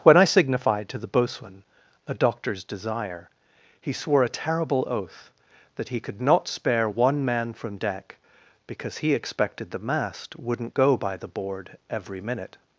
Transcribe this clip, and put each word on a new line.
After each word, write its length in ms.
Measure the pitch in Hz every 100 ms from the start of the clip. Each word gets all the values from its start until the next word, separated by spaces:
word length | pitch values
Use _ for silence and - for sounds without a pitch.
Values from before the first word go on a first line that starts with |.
When 140 | - 156
I 80 |
signified 640 | 190 196 135 127 127 104 104
to 80 | 113
the 80 |
boatswain 560 | 104 127 120 - 107 95 _ _ _ _ -
a 80 |
doctor's 480 | 139 123 - - 95
desire, 680 | - 98 110 113 104 87 85 _ _ _ _ _
he 140 | -
swore 300 | 127 - 143
a 60 | 120
terrible 580 | - 160 165 151 135 131
oath, 400 | 120 90 - - _ _ _ _ -
that 120 | 117
he 100 | 123
could 200 | - 101
not 280 | 127 170 -
spare 420 | - 139 117 110
one 380 | 101 127 147 135
man 260 | 120 117
from 240 | 110 110 98
deck, 400 | 107 95 - - _ _ _ _ -
because 340 | 120 117 -
he 140 | 151
expected 580 | 131 - - 104 - 90
the 60 | 95
mast 600 | 110 147 104 - - -
wouldn't 360 | 120 117 117
go 220 | - 135 127
by 220 | 98 95
the 100 | 95
board 440 | 104 98 95 92 - _
every 320 | 113 - 95
minute. 340 | 104 120 92 - _